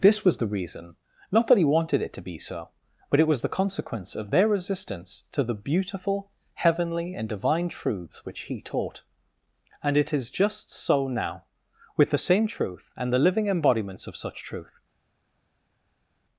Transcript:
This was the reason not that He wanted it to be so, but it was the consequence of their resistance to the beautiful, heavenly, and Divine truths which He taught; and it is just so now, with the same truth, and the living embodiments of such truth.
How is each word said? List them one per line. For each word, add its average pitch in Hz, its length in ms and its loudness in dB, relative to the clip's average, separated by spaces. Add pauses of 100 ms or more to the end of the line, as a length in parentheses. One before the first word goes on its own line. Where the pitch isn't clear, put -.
This 208 240 6
was 180 120 4
the 113 100 -2
reason 87 480 -6 (360)
not 226 160 4
that 226 120 8
He 180 40 6
wanted 151 380 2
it 85 120 -4
to - 80 -8
be 87 160 -8
so, 82 320 -8 (420)
but - 80 4
it 165 80 6
was 147 140 2
the - 140 -2
consequence 120 600 -4
of 104 160 -6
their 175 160 6
resistance 101 840 -4
to - 120 0
the 113 100 -2
beautiful, 185 760 -2 (240)
heavenly, 170 580 0
and 110 160 -6
Divine 143 400 0
truths - 560 -6
which - 160 -10
He 113 200 -8
taught; - 420 -6 (800)
and 143 120 0
it 147 160 2
is 135 200 -2
just - 420 -2
so 139 340 0
now, 98 360 -4 (540)
with - 120 6
the 147 80 0
same 208 300 4
truth, 95 480 -6
and 123 160 -4
the 127 80 2
living 185 280 2
embodiments 123 600 0
of 92 80 -10
such - 260 -6
truth. - 380 -10 (1600)